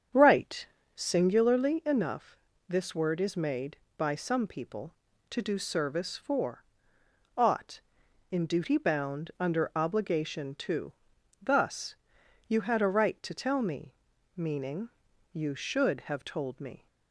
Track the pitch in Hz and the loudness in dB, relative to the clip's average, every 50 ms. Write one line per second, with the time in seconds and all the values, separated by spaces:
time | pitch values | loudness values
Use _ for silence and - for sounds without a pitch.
0 | _ _ - 254 294 277 180 123 - _ - - - _ _ _ _ _ _ - | _ _ 6 10 10 10 10 8 2 _ -12 -12 -12 _ _ _ _ _ _ -8
1 | - - - 175 180 185 190 226 226 240 247 254 254 285 311 320 _ 302 285 240 | -6 0 2 4 4 4 4 4 4 4 4 4 2 0 0 0 _ 0 2 2
2 | 175 135 107 - - - - _ _ _ _ _ _ - 175 185 180 - - 165 | 2 0 -4 -8 -10 -18 -20 _ _ _ _ _ _ -2 -2 -2 -2 -2 -4 -2
3 | 160 156 160 160 190 202 - 180 160 151 135 123 131 147 - _ _ _ _ - | 0 0 0 0 -2 -4 -2 -2 -2 -2 -2 -4 -6 -8 -10 _ _ _ _ -4
4 | 160 147 147 151 - - 247 262 226 - - 147 120 _ - 107 117 160 _ _ | -2 -2 -2 -4 -4 -2 -2 -2 -2 -4 -6 -10 -10 _ -10 -10 -10 -12 _ _
5 | _ _ _ _ _ _ - 247 202 - 202 190 - - - 170 147 143 139 170 | _ _ _ _ _ _ -6 -4 -2 -2 -4 -4 -4 -4 -2 -2 -2 -2 -2 -4
6 | 185 - - - _ - 285 262 170 120 117 - _ _ _ _ _ _ _ _ | -6 -6 -10 -12 _ -4 -2 0 0 -2 -4 -10 _ _ _ _ _ _ _ _
7 | _ _ _ _ _ _ _ - 240 208 147 - - - - - _ _ _ _ | _ _ _ _ _ _ _ 2 4 4 4 0 -6 -16 -20 -20 _ _ _ _
8 | _ _ _ _ _ _ 190 180 165 156 - 175 165 - 277 302 - 175 156 147 | _ _ _ _ _ _ -2 -2 0 0 0 -2 2 2 0 2 2 0 0 0
9 | 143 139 143 147 160 - - _ 180 175 165 165 156 - _ 160 156 165 180 220 | -2 -4 -6 -6 -8 -10 -6 _ -2 0 2 2 0 0 _ -2 0 0 0 -2
10 | 208 - 175 156 156 - - 165 143 135 139 - - - 175 135 82 69 _ _ | 0 0 0 0 0 -4 -6 -8 -8 -8 -10 -10 -4 -2 -2 -2 -4 -8 _ _
11 | _ _ _ _ _ _ _ _ 196 262 277 254 143 - - - - - - _ | _ _ _ _ _ _ _ _ -2 2 2 2 2 0 -6 -12 -12 -14 -16 _
12 | _ _ _ _ _ _ _ _ _ _ 220 220 185 220 233 220 208 190 185 214 | _ _ _ _ _ _ _ _ _ _ -2 -2 0 0 0 2 2 2 2 2
13 | 220 180 - _ - - 170 - - 262 277 277 240 185 147 131 - 131 _ _ | 2 2 0 _ -12 -12 -12 -6 -4 -2 0 0 0 -2 -4 -6 -10 -16 _ _
14 | _ _ _ _ _ _ _ 175 170 160 147 143 131 135 143 175 226 233 _ _ | _ _ _ _ _ _ _ -6 -4 -2 -2 -2 -4 -4 -6 -6 -8 -10 _ _
15 | _ _ _ _ _ _ _ 165 156 147 139 - - - - 269 285 208 143 131 | _ _ _ _ _ _ _ -4 -4 -4 -4 -4 -8 -4 0 0 2 2 0 -2
16 | - - 147 131 - - - 165 139 131 127 - 143 131 - - _ _ _ _ | -6 -8 -8 -6 -8 -8 -6 -6 -6 -6 -8 -10 -12 -12 -12 -16 _ _ _ _
17 | _ _ | _ _